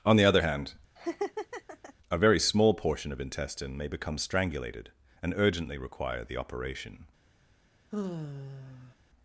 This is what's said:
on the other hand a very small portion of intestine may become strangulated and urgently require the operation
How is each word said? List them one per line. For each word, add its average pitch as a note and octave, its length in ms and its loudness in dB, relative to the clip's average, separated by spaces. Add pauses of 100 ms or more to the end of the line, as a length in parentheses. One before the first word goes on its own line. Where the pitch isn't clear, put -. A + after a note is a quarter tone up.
on G#2+ 120 8
the G#2 100 8
other F#2+ 160 8
hand C#2+ 360 0 (1400)
a F2 60 0
very G2 220 6
small G#2+ 340 4
portion D2 400 -2
of C2 80 -8
intestine C2+ 560 -6
may D2 100 -6
become D2+ 300 -6
strangulated C#2 760 -4 (320)
and F2 120 -2
urgently E2+ 440 2
require B1+ 440 -6
the B1 140 -8
operation B1+ 720 -8 (2250)